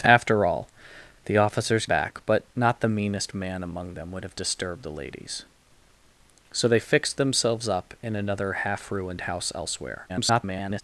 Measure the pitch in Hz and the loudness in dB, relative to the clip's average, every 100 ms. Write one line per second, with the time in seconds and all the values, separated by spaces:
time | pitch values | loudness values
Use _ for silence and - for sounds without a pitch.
0 | 131 120 - 107 92 82 - - - - | 10 8 8 4 4 2 -6 -18 -20 -20
1 | - - - 104 104 - - 110 - 82 | -20 -12 2 4 4 2 2 0 2 0
2 | 80 - - 107 - - 120 - 113 107 | 0 -6 0 0 0 0 0 2 0 0
3 | 104 98 - 98 92 92 90 87 90 87 | -2 -2 -6 -6 -6 -6 -6 -8 -10 -10
4 | 85 92 90 - 95 - 92 87 80 76 | -10 -10 -10 -6 -6 -4 -6 -6 -10 -10
5 | 67 - - - - _ _ _ _ _ | -10 -12 -12 -14 -14 _ _ _ _ _
6 | _ _ _ _ _ - 120 113 - 151 | _ _ _ _ _ -2 4 4 4 2
7 | - - 139 123 120 113 113 90 - - | 2 0 0 2 0 0 0 -2 -4 -10
8 | 117 107 101 98 98 - 101 101 - 98 | -6 -4 -2 -2 -2 -2 -4 -4 -4 -6
9 | 92 87 - 87 - - 82 - 65 50 | -4 -6 -6 -4 -4 -6 -8 -8 -8 -10
10 | - 92 117 117 98 92 98 101 | -6 -2 2 2 2 -6 -4 -4